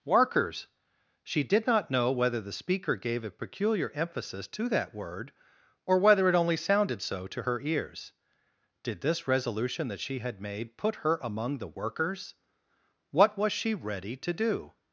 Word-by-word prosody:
"Workers!" - - +3 0.6
She 150 - 0
did 215 - +2
not 220 - +3
know 125 -1 +3
whether 125 -2 +1
the 100 -1 -10
speaker 185 - -1
gave 120 -1 -3
a 110 - -5
peculiar 205 - -2
emphasis 145 - -5
to 220 +3 -3
that - - 0
word, - - -8 0.5
or 185 0 +5
whether 200 -1 +7
it 185 - +5
only 170 -1 +4
sounded 170 - +2
so 95 -1 -4
to - - -6
her 125 -1 -1
ears. 150 +1 -4 0.7
Did - - -6
this 165 +2 0
resolution 125 +2 0
that 100 - -6
she 135 -1 -4
had 120 -4 -6
made 105 +3 -7
put 215 +1 -2
her 160 +1 +3
among 120 +3 -3
the 115 - -8
workers? - - -4 0.8
What 200 +6 +6
was 210 +1 +2
she 225 +1 0
ready 105 - -6
to 135 +6 -4
do? 220 +6 -1
145 Hz, 170 wpm, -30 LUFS, 120-190 Hz, 0.8 s, whether